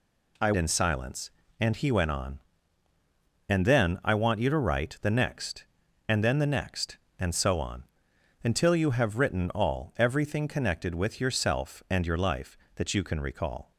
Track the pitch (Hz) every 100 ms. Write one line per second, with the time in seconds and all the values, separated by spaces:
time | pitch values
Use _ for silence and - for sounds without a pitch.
0 | _ _ _ _ 107 101 82 - 90 67
1 | 64 - - _ _ _ 113 - 147 107
2 | 80 71 65 67 _ _ _ _ _ _
3 | _ _ _ _ - 98 92 139 85 92
4 | - 107 113 107 123 156 104 69 76 -
5 | 104 113 85 - - - - _ _ _
6 | - 110 113 143 147 127 - - - -
7 | _ - 90 - 104 85 62 62 - _
8 | _ _ _ _ 120 110 170 175 156 123
9 | 113 107 139 92 87 101 90 65 67 -
10 | 120 139 147 151 151 156 117 85 90 85
11 | 104 - 127 - - 65 65 - _ 92
12 | 87 82 95 67 - - _ - - 107
13 | 87 80 69 - 80 60 -